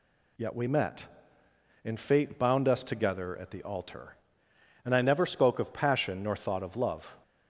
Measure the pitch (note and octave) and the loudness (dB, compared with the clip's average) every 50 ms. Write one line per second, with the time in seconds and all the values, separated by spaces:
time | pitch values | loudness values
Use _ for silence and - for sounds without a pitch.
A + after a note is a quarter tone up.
0 | _ _ _ _ _ _ _ - A2+ A2 - A#2+ A#2+ A#2+ C#3+ D3 A#2 - - - | _ _ _ _ _ _ _ -8 -8 -6 -4 -4 -2 0 2 2 2 0 -4 -10
1 | - - - - _ _ _ _ _ _ _ _ _ _ _ _ _ A2+ A2+ A2 | -16 -16 -20 -20 _ _ _ _ _ _ _ _ _ _ _ _ _ -6 -6 -6
2 | - - C#3+ D3 C#3+ - - - B2 B2 C3 C#3 C3+ C3 B2+ A#2+ - - B2+ G#2+ | 2 4 4 4 4 0 -4 0 2 2 2 4 4 2 2 2 0 -6 -2 0
3 | G#2+ G2 F#2 F#2+ F2+ F2+ F2 - F#2 - - F#2 - G2 G2+ F#2 - - - A#1 | 0 0 0 -2 -6 -8 -8 -8 -10 -12 -12 -12 -8 -8 -8 -8 -8 -10 -16 -16
4 | B1 - - _ _ _ _ _ _ _ _ _ _ _ _ _ _ B2 B2+ B2+ | -16 -18 -20 _ _ _ _ _ _ _ _ _ _ _ _ _ _ 0 2 4
5 | B2 C3 C#3+ D#3 F3+ - - - C#3 B2 A#2+ - G#2+ - - - - C#3+ C3 A#2 | 4 4 4 4 2 -2 4 4 4 4 4 2 -4 -6 -2 0 2 2 2 2
6 | - - F#2 F#2+ G2+ G#2 G#2 - - A2 G2 F#2 F#2+ F2 F#2 A#2 B2+ G2+ E2 D2+ | 0 -2 -4 -4 -2 -4 -4 -2 -2 -4 -4 -4 -4 -6 -4 -2 -2 -2 -2 -4
7 | - - - - _ _ _ _ _ | -10 -18 -20 -20 _ _ _ _ _